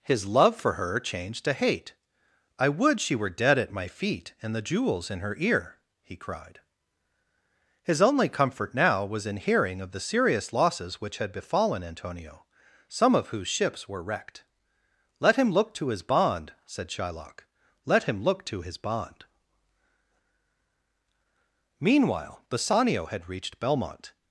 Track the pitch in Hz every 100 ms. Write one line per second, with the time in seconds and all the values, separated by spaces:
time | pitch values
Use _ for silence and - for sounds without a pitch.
0 | - 123 98 117 202 226 113 92 90 110
1 | - 90 90 117 151 131 247 107 - _
2 | _ _ _ _ _ - 135 147 285 240
3 | - 123 101 85 123 135 104 101 90 -
4 | 101 - - _ 113 110 107 190 254 92
5 | - 92 104 107 190 190 85 - _ _
6 | _ 87 - 85 - - _ _ _ _
7 | _ _ _ _ _ _ _ _ - 151
8 | 208 285 175 - 135 - 104 127 175 101
9 | 101 107 101 101 - 220 101 92 92 95
10 | - 226 254 117 - 117 170 - 90 -
11 | 104 - 104 95 - 170 220 107 85 82
12 | 90 87 78 - _ _ _ _ _ -
13 | 247 180 - 110 90 - 202 - - 98
14 | 87 107 - - _ _ _ _ _ _
15 | _ _ 165 226 247 175 220 - 143 104
16 | - 139 180 87 76 - - - 90 -
17 | 90 82 76 - _ _ _ _ 131 208
18 | - 101 139 196 - 101 85 - 101 113
19 | 92 - - _ _ _ _ _ _ _
20 | _ _ _ _ _ _ _ _ _ _
21 | _ _ _ _ _ _ _ _ 160 294
22 | 202 87 71 - _ 123 - 214 247 117
23 | 80 104 85 92 - - 120 147 82 -
24 | - _ _